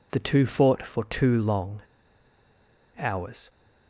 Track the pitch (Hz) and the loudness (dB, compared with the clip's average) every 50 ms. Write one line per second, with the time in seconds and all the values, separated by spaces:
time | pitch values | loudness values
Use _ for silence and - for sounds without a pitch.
0 | _ _ - 135 - - - 139 135 - - - 143 131 131 - - - - 120 | _ _ -6 -4 -2 2 2 2 2 2 4 4 4 4 4 2 -4 -8 -6 -8
1 | 107 - - - 139 127 120 117 107 107 104 98 90 95 104 104 - _ _ _ | -6 -6 -2 0 2 2 2 2 0 0 -2 -2 -4 -6 -10 -14 -18 _ _ _
2 | _ _ _ _ _ _ _ _ _ _ _ _ _ _ _ _ _ _ _ - | _ _ _ _ _ _ _ _ _ _ _ _ _ _ _ _ _ _ _ -8
3 | 160 120 98 95 90 - - - - - _ _ _ _ _ _ _ | -6 -4 -4 -4 -6 -8 -12 -16 -16 -18 _ _ _ _ _ _ _